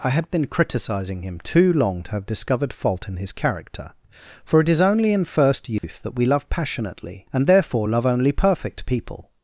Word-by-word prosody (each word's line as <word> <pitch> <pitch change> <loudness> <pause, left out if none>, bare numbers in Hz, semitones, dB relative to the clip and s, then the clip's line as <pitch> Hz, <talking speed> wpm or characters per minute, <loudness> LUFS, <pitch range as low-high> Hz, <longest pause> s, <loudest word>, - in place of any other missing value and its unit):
I 130 - +1
had 160 +5 -1
been 160 -6 0
criticising 100 - -1
him 90 -2 -9
too 180 - +4
long 100 - 0
to 90 - -15
have 105 -2 -5
discovered 125 +5 -1
fault 95 - -3
in 95 -2 -8
his 95 +1 -3
character, - - -5 0.5
for 160 - +4
it 160 - +2
is 170 0 +4
only 210 +3 +4
in 195 -3 +1
first 140 -4 +1
youth 105 -8 -6
that - - -9
we 120 -1 +1
love 145 +3 +1
passionately 100 - -6
and 135 0 +1
therefore 145 - +3
love 120 +3 0
only 125 +2 +3
perfect 195 +3 -1
people. 125 -3 -6
130 Hz, 195 wpm, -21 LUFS, 100-160 Hz, 0.5 s, too